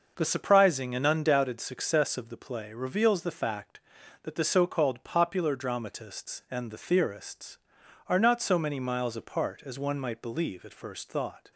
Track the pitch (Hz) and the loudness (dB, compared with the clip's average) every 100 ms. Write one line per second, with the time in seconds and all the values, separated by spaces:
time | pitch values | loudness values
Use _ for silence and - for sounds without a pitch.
0 | _ - 165 165 - 196 196 135 127 123 | _ -4 -2 -2 6 8 8 4 -2 0
1 | 143 160 156 139 131 120 - 127 - 156 | 2 2 4 4 2 -4 -10 -8 0 2
2 | 143 - 117 117 - 120 107 113 131 180 | 2 -4 -8 -14 -8 -8 -8 -6 -4 2
3 | 220 190 175 - 120 104 - - _ - | 2 2 -4 -2 -4 -4 -10 -20 _ -20
4 | - - - 156 160 185 175 - 143 123 | -20 -12 -8 -4 2 4 2 2 0 0
5 | - 170 170 190 160 131 131 123 110 - | -2 2 2 2 -2 -2 -2 -4 -6 -10
6 | 110 - - - _ 123 120 107 - 185 | -12 -12 -12 -14 _ -6 -6 -10 0 2
7 | 131 101 - - - - _ _ - - | 2 -4 -14 -16 -18 -20 _ _ -20 -20
8 | - 185 226 240 - 175 151 143 127 123 | 0 4 4 2 2 2 2 -2 -2 -2
9 | 123 113 - 170 120 95 147 127 143 143 | -2 -4 -6 -2 -2 -4 -12 -4 -4 -2
10 | 131 113 120 131 156 92 107 - 110 95 | -4 -6 -6 -2 -4 -4 -14 -12 -12 -10
11 | - 151 117 - - | -6 -4 -4 -8 -20